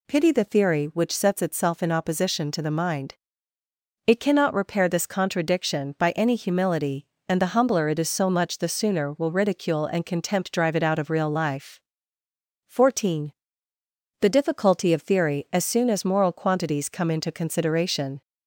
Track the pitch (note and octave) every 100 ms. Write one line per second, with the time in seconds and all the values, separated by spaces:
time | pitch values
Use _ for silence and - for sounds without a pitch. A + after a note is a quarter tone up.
0 | - C#4+ E4 C#4 G3+ G#3+ G3 D3+ D3 E3+
1 | E3+ - G3+ G3 E3 - F3 E3+ E3+ E3
2 | D#3+ D#3 F#3 - D3 D#3+ D3+ D3+ F3+ D3
3 | C3+ - _ _ _ _ _ _ _ _
4 | - A#3 C#4 C#4+ C#4+ G3 G3 G#3 F3+ E3+
5 | - - F#3+ F#3 E3 F3 - D3+ C#3 C#3+
6 | F3 F3+ A3+ A#3 - F3+ F#3+ E3 C#3+ C#3
7 | _ _ - F#3 F3+ A3+ B3 F#3 D3+ D#3
8 | D#3+ - F#3+ F3+ E3+ - E3+ - G#3+ F3+
9 | C#3+ D3+ E3 F3+ G#3 F#3 - D#3 D3+ E3+
10 | E3 E3+ - G3 F3 - E3 D#3+ D#3+ D#3
11 | D3+ D#3+ D#3 D3+ D#3 C#3 - - _ _
12 | _ _ _ _ _ _ _ - C4 -
13 | G3 D#3+ D3 _ _ _ _ _ _ _
14 | _ _ G#3 C4 C#4+ - G3+ F3+ F3+ D#3+
15 | - F#3+ D#3+ C#3+ - F3+ - A#3 A#3+ G3+
16 | F#3 G3 F#3 - G3 F#3 D#3+ D3 - -
17 | E3+ D#3+ E3 - E3 - D#3+ D#3+ F3 -
18 | C3+ C#3 _ _